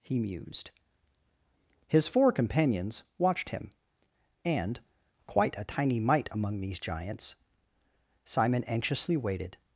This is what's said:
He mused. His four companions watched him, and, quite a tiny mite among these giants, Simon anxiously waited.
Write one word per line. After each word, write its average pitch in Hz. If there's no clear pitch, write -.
He 131
mused. -
His 156
four 262
companions 113
watched 180
him, -
and, 117
quite 104
a 104
tiny 131
mite 123
among 104
these 95
giants, 87
Simon 123
anxiously 139
waited. 95